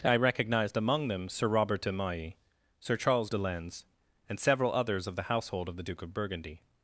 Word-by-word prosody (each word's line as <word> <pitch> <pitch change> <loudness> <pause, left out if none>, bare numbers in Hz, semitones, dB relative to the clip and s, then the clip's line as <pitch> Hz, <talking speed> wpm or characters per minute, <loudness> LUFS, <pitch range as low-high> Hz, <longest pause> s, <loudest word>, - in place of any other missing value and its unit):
I 120 - +6
recognized 115 -3 +3
among 135 +5 +2
them 95 -2 -4
Sir 115 - 0
Robert 105 -3 +2
de 100 - -1
Mailly, 90 -3 -4 0.4
Sir - - 0
Charles 120 -5 +3
de 110 - -1
Lens, 90 -3 -5 0.4
and 100 - -5
several 130 -3 +4
others 105 -7 0
of 95 - -6
the - - -3
household 100 -6 -2
of 90 - -7
the 90 - -9
Duke 90 0 -8
of 85 0 -11
Burgundy. 85 -7 -6
100 Hz, 200 wpm, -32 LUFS, 90-115 Hz, 0.4 s, I